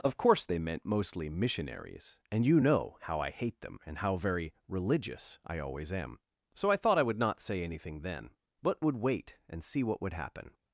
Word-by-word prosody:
Of 135 -1 +2
course 230 -4 +6
they 85 -2 -1
meant 80 0 -4
mostly 95 -6 -1
missionaries, 100 +11 -3
and 110 +3 +3
you 160 +4 +8
know 150 +1 +4
how - - -3
I - - -1
hate 115 -3 -5
them - - -12
and 75 0 -10
how 95 -2 +1
very 90 -5 -1
religious 95 -1 -2
I 85 -1 -5
always 75 +4 -6
am, 95 -2 -5 0.4
so 200 +1 +3
I 200 - +6
thought 215 -2 +5
I - - +7
would 115 -2 -1
not 110 -2 +2
say 95 -6 -2
anything 80 -2 -8
then 90 -4 -7 0.3
but - - +1
would 150 -5 +2
wait 130 +3 -1
and 80 0 -10
see 135 - 0
what 110 -2 -1
would 95 -3 -4
happen. 80 - -9
95 Hz, 205 wpm, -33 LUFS, 80-125 Hz, 0.4 s, you